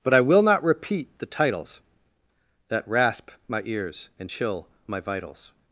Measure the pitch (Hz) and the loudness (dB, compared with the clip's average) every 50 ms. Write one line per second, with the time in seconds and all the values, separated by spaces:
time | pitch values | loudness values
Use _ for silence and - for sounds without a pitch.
0 | _ 131 127 127 123 135 175 202 214 214 208 - 139 165 156 - - - 208 175 | _ 6 6 6 6 6 6 6 6 6 2 2 2 0 0 0 -2 -6 -6 -6
1 | 131 _ _ _ - - - - 151 139 101 85 - - - - _ _ _ _ | -6 _ _ _ -14 -12 -2 0 0 0 0 -4 -8 -12 -18 -20 _ _ _ _
2 | _ _ _ _ _ _ _ _ _ _ _ _ _ _ 117 113 - - 110 123 | _ _ _ _ _ _ _ _ _ _ _ _ _ _ -6 -6 -4 0 2 2
3 | 127 117 110 - _ - - _ _ - 113 110 98 113 110 107 95 87 78 - | 2 2 0 -4 _ -20 -20 _ _ -6 -6 -6 -4 -4 -6 -6 -6 -6 -8 -12
4 | - - _ - 95 87 - - 123 113 98 87 82 _ _ _ _ - 104 95 | -16 -18 _ -14 -12 -12 -6 -4 -4 -4 -4 -6 -10 _ _ _ _ -8 -8 -6
5 | 85 101 98 95 87 73 71 - - - _ _ _ _ | -4 -4 -6 -6 -6 -10 -16 -18 -20 -20 _ _ _ _